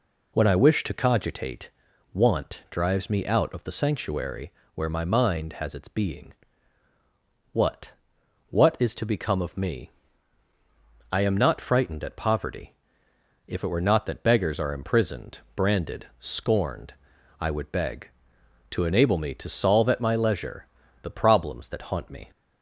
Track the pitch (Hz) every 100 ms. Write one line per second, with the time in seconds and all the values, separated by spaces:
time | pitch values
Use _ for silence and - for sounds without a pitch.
0 | _ _ _ - 107 92 139 156 - -
1 | 127 117 - - 67 58 - _ _ _
2 | _ 92 117 80 69 - _ - 87 98
3 | - 104 - 117 82 - - - 143 151
4 | - 73 67 58 69 _ _ - 80 80
5 | 87 113 117 82 80 - 73 82 - -
6 | 98 69 - - _ _ _ _ _ _
7 | _ _ _ _ _ 113 95 - - _
8 | _ _ _ _ _ - 131 - 120 -
9 | 107 104 - 95 87 - 95 65 - _
10 | _ _ _ _ _ _ _ _ _ _
11 | _ 92 101 98 135 - - 127 131 78
12 | 71 - 110 110 67 67 - _ _ _
13 | _ _ _ _ - 95 92 85 92 107
14 | - 73 113 117 87 78 73 71 71 117
15 | 101 64 50 - _ - 95 101 73 65
16 | - _ - - - 110 76 55 55 -
17 | _ _ _ _ 80 76 71 92 76 57
18 | - _ _ _ _ _ _ - 85 95
19 | 135 87 76 67 - - 98 107 113 -
20 | 117 113 113 101 62 - - _ _ _
21 | - - 110 107 80 60 - - - 85
22 | - - - _ _ _